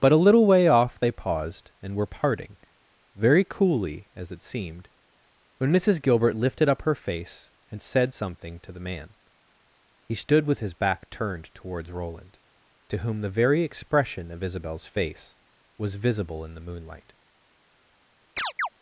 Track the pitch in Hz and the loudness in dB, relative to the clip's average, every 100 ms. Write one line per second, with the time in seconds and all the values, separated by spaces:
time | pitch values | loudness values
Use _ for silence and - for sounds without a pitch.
0 | 135 156 185 233 214 185 175 120 123 - | 6 6 8 8 8 6 6 6 4 0
1 | 120 - 98 80 80 - - _ 98 101 | -2 -2 -4 -2 -4 -10 -20 _ -8 -4
2 | 104 - 143 110 - - _ _ _ _ | -4 -2 -2 -2 -6 -18 _ _ _ _
3 | _ 98 110 160 196 - 190 135 87 78 | _ 0 4 6 4 0 2 2 -2 -8
4 | - - 87 87 - 120 87 85 - _ | -14 -14 -12 -14 -10 -8 -8 -12 -18 _
5 | _ _ _ _ _ _ 131 180 208 175 | _ _ _ _ _ _ 2 2 2 2
6 | 135 117 113 107 127 - 139 135 - 151 | 2 4 2 2 -2 2 0 2 -2 -2
7 | - 85 87 - - _ _ 104 - 131 | -4 -6 -8 -18 -20 _ _ -14 -2 0
8 | 127 - 98 85 85 85 - 90 90 87 | 0 -2 -8 -8 -14 -14 -14 -12 -8 -10
9 | - _ _ _ _ _ _ _ _ _ | -12 _ _ _ _ _ _ _ _ _
10 | _ 117 - 151 147 143 104 87 98 90 | _ -8 2 2 2 -2 -4 -2 -2 -2
11 | - - 107 87 80 - 92 87 82 87 | -10 -8 -6 -6 -12 -16 -8 -8 -8 -8
12 | 85 82 92 _ _ _ _ _ _ 101 | -8 -10 -18 _ _ _ _ _ _ -4
13 | 113 107 101 101 123 151 165 - - 147 | -4 -4 -4 2 2 2 -2 -8 0 0
14 | 131 - 85 85 92 92 82 80 - 104 | 0 -6 -12 -8 -6 -6 -8 -10 -6 -4
15 | 82 - - _ _ _ _ - 107 98 | -4 -6 -20 _ _ _ _ -8 -6 -2
16 | 120 107 85 80 80 82 85 87 80 78 | -2 -2 -6 -8 -10 -12 -12 -12 -14 -18
17 | _ _ _ _ _ _ _ _ _ _ | _ _ _ _ _ _ _ _ _ _
18 | _ _ _ - - - - _ | _ _ _ -8 -8 -6 -8 _